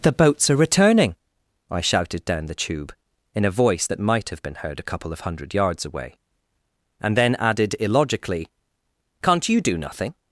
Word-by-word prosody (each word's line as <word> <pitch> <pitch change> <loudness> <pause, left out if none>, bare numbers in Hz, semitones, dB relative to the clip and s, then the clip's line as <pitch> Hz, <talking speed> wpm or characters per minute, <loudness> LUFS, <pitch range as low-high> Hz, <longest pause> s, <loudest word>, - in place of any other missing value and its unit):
"The 160 - +6
boats 150 -3 +5
are 145 - +5
returning," 190 - +5 0.5
I - - -4
shouted 85 -1 0
down 80 -4 -3
the 85 - -10
tube, 75 -3 -5 0.4
in 105 -1 +1
a 100 - +1
voice 95 -5 +2
that - - -3
might 110 +1 0
have - - -12
been - - -9
heard - - -9
a - - -11
couple 80 - -8
of 80 - -11
hundred 80 -5 -9
yards 95 -5 0
away, - - -10 0.9
and 105 0 -1
then 120 0 +4
added 110 -3 +1
illogically 110 - 0 0.7
"can't 175 +1 +3
you 230 +1 +4
do 90 - 0
nothing?" 75 -4 -7
105 Hz, 180 wpm, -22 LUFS, 85-140 Hz, 0.9 s, The